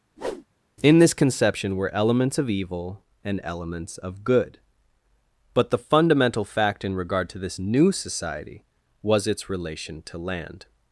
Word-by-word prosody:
In 150 +4 +8
this 170 -1 +8
conception 110 - +1
were 95 0 -3
elements 125 +7 +1
of 140 -6 -1
evil 95 -1 -6 0.2
and 100 -1 -4
elements 85 0 -9
of 95 +2 -12
good. 125 +1 +1 1.0
But - - +2
the - - +3
fundamental 135 -5 +3
fact 105 0 -1
in 95 -1 -3
regard 95 -1 -3
to 100 - -13
this 95 0 -7
new 125 - +3
society - - -7 0.4
was 105 -1 +2
its 105 -2 -4
relation 80 -4 -8
to 85 - -12
land. 90 -2 -9
100 Hz, 145 wpm, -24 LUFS, 90-125 Hz, 1.0 s, In